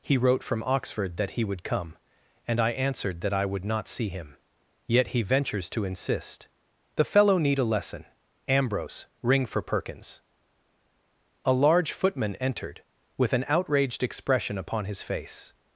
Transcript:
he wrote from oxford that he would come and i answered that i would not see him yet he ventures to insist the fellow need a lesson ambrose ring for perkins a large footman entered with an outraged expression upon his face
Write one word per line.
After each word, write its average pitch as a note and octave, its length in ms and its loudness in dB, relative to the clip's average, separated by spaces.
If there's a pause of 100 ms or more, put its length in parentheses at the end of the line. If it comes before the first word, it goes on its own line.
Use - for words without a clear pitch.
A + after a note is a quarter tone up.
he C#3 160 0
wrote B2+ 260 4
from A2+ 200 -2
oxford G#2 540 -2
that G2+ 140 -2
he A#2 120 -2
would G2 200 -4
come F2 340 -4 (500)
and A#2 120 0
i A#2 120 2
answered A#2 500 -2
that G2 120 0
i G2 120 2
would F#2+ 180 -2
not G#2+ 240 -2
see G#2+ 220 -2
him E2 280 -10 (500)
yet A#2+ 200 4
he B2 140 0
ventures G#2+ 480 0
to G#2 160 0
insist - 640 -2 (480)
the D3+ 100 2
fellow G3+ 320 6
need C#3+ 220 2
a C3 40 2
lesson G#2+ 420 0 (420)
ambrose A2 600 0 (140)
ring C3 240 2
for G#2+ 160 -2
perkins - 600 -4 (1200)
a C3 80 4
large D3+ 380 4
footman B2 440 0
entered B2+ 480 -6 (340)
with B2 160 4
an B2+ 140 0
outraged C#3+ 560 0
expression - 540 0
upon G2+ 280 -2
his G2 160 -4
face - 520 -6 (220)